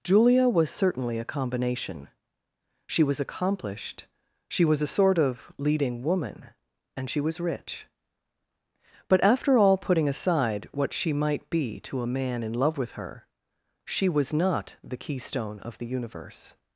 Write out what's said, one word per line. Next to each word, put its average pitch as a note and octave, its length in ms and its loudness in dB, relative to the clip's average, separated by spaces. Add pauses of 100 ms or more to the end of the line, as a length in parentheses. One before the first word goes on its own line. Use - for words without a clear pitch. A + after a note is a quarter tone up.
Julia B3 460 6
was E3+ 200 4
certainly B2 500 0
a A#2 60 -6
combination B2 840 -4 (800)
she - 160 2
was C#3 160 0
accomplished, D3 880 -4 (420)
she - 160 2
was D3+ 160 2
a D3 60 0
sort F#3+ 300 4
of C3+ 400 0
leading C#3+ 460 0
woman D#3 460 -4 (480)
and C3 120 -6
she D3 120 0
was D#3 180 -2
rich; - 480 -6 (1200)
but F#3 160 4
after B3+ 340 4
all G3 200 6
putting E3 320 2
aside B2 640 0
what C#3 200 -2
she - 220 -2
might D3+ 360 -2
be D3+ 320 -2
to C3 200 -4
a A#2+ 60 -2
man B2 360 -2
in A2 80 -4
love C#3 260 0
with B2+ 160 -4
her - 340 -10 (580)
she - 240 0
was D3 240 0
not D#3 500 -2
the B2 140 -8
keystone A#2 600 -6
of - 180 -10
the - 80 -8
universe. A#2 720 -8 (200)